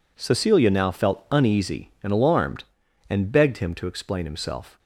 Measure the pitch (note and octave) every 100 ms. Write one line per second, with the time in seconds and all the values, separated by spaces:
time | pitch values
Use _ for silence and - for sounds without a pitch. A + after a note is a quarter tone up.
0 | _ _ - B2+ G#3+ G3+ A2 F#2+ F#2+ F2+
1 | G2+ - _ D3 A#2+ G#2 F#2 C#2+ - _
2 | G#2 G#2 C#3 D#3+ D2 - - _ _ _
3 | _ G2+ G2 C#3+ D3+ A2 F2+ F2 F2+ -
4 | - F#2+ D#2 D2 - B1+ - _